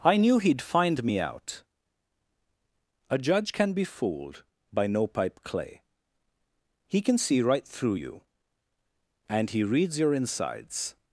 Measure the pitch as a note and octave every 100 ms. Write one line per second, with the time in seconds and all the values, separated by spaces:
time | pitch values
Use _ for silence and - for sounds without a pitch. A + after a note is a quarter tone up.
0 | D#3+ G#3 A3 B3 G3+ - - E3+ F3 D3
1 | A#2 G2+ D2+ A#1+ - - _ _ _ _
2 | _ _ _ _ _ _ _ _ _ _
3 | _ C3+ C3+ G3 G#3+ - G3+ F#3+ F#3+ -
4 | G#2+ D2 C#2+ C#2+ _ _ _ G#2 G#2 G#2
5 | A2 - F#2 - - F2+ D2 - _ _
6 | _ _ _ _ _ _ _ _ _ G3
7 | G3+ A#3+ - C3 A#2 C#3 - - B2 F#2+
8 | C2 - _ _ _ _ _ _ _ _
9 | _ _ - A2 A2 A2 G#2 C3 F3+ D3+
10 | D#3 C#3+ B2 - C#2 A1 - - - _
11 | _